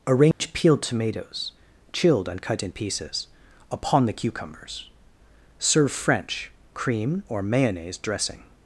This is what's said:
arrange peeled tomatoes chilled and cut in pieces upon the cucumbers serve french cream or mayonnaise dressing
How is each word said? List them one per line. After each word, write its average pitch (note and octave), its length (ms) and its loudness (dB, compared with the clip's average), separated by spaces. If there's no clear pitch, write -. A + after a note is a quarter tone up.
arrange C3+ 460 4
peeled D#3 280 4
tomatoes - 680 -4
chilled B2+ 340 4
and F#2 140 -8
cut - 220 -4
in F#2 80 -6
pieces - 560 -8
upon C3 360 2
the G#2 80 0
cucumbers - 760 -8
serve C#3+ 320 4
french - 600 -2
cream C3 540 -2
or G#2 160 -4
mayonnaise G2 540 0
dressing - 460 -4